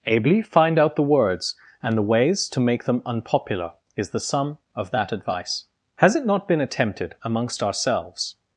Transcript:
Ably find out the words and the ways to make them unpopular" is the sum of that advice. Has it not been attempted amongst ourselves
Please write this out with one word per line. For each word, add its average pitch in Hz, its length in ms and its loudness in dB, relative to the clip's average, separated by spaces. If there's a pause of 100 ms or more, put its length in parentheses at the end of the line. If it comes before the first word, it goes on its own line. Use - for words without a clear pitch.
Ably 117 360 2
find 165 380 4
out 156 160 4
the 156 80 2
words 123 520 2 (280)
and 113 140 0
the 110 40 2
ways 113 480 2
to - 100 -2
make 120 260 0
them 123 200 0
unpopular" 113 680 -4 (240)
is 104 140 -4
the 113 100 -6
sum 147 380 -4 (180)
of 101 160 -6
that 110 220 -2
advice. 90 520 -6 (320)
Has 190 180 4
it 294 100 -2
not 202 220 0
been 165 140 2
attempted 104 640 -4
amongst 117 400 -4
ourselves 95 720 -4 (200)